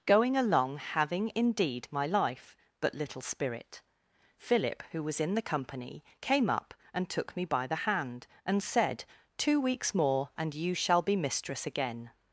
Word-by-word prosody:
Going 225 +6 +6
along, 160 - +3
having 170 +9 0
indeed 200 - +1
my 140 -1 -1
life, 205 +5 -1 0.2
but - - 0
little - - -6
spirit, - - -5 0.6
Philip, 240 -3 +1
who 160 -1 -4
was 155 0 -3
in 160 +6 0
the 225 - +2
company, 135 - -5 0.2
came 265 -3 +3
up - - -1 0.2
and 180 0 -2
took - - -4
me 180 - -2
by 130 -7 0
the 160 +2 -2
hand, 135 -12 -1 0.2
and 195 +2 +1
said, - - +1 0.3
two 295 -1 +4
weeks 255 -4 0
more 135 -6 +2
and 160 -2 -3
you 170 +4 -1
shall 175 0 +4
be 200 +3 +1
mistress 140 -6 -2
again. 120 -3 -4
170 Hz, 165 wpm, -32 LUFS, 140-210 Hz, 0.6 s, Going